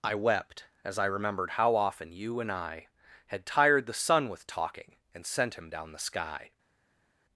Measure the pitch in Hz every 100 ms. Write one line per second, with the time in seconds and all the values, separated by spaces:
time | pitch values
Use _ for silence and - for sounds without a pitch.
0 | 107 104 110 101 - - - _ 98 98
1 | 98 98 104 98 90 - 117 110 101 -
2 | 80 87 110 120 110 92 85 80 - _
3 | - - _ 98 - - 147 143 120 -
4 | - 160 127 87 - - 82 - - _
5 | _ 87 87 - 123 - 82 80 80 78
6 | - 95 80 73 - _ _ _ _ _
7 | _ _ _